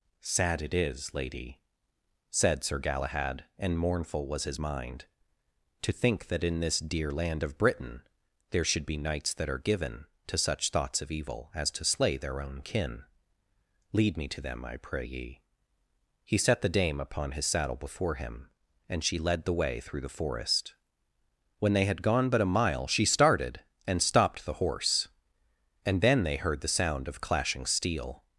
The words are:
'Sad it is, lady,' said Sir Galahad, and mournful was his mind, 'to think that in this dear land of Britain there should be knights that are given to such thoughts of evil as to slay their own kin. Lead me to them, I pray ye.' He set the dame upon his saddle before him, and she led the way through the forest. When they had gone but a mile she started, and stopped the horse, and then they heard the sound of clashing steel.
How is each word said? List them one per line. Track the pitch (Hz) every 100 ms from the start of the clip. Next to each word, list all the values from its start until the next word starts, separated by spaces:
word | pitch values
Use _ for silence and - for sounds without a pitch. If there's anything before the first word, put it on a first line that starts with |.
| _ _
'Sad | - - 90 80
it | 76
is, | 90 78 62 -
lady,' | 73 65 - 62 - _ _ _ _ _ _ _
said | - 90 73
Sir | - 71
Galahad, | 73 67 67 76 67 65 - -
and | 95 85
mournful | 87 87 80 78 69
was | 73
his | 73 71
mind, | 76 69 62 65 - _ _ _ _ _ _ _
'to | -
think | - 123 101 -
that | 85
in | 85 82
this | 82 -
dear | 78 80 76
land | 71 85 78
of | 76 -
Britain | 113 - 62 60 _ _ _ _ _
there | 90
should | 80 82
be | 73 76
knights | 76 76 -
that | - 71
are | 65
given | 101 104 69 55 - _ -
to | 76
such | - 71 -
thoughts | 80 69 -
of | 73
evil | 78 76 58 62
as | - 76
to | -
slay | 80 - 127 67
their | 71 67
own | 69 67
kin. | - 113 73 58 - _ _ _ _ _ _ _ _
Lead | 104 107 80
me | 69
to | -
them, | 67 60
I | 62 60
pray | - 67
ye.' | 62 64 60 - _ _ _ _ _ _ _ _
He | _ 107
set | - 120
the | 98
dame | 90 87 71
upon | 67 - 71
his | 71
saddle | - 85 69 62
before | 71 - 90
him, | - 58 57 67 _ _ _ _
and | 85
she | - 85
led | 82 87
the | 92
way | 85 73 58
through | - 71
the | 65
forest. | - 78 60 - - - - _ _ _ _ _ _ _ _
When | 104
they | 101
had | 98 90
gone | 110 120 127
but | 120
a | 98
mile | 98 113 67 65
she | -
started, | 107 - 147 92 62 - _ _ -
and | 90
stopped | - 123 95 -
the | -
horse, | - 87 52 - - - _ _ _ _ _ _ _
and | - 95
then | 113 135
they | 82 71
heard | 85 71
the | -
sound | - 87 71 67
of | -
clashing | - 80 71 65 64
steel. | - 92 78 62 58 _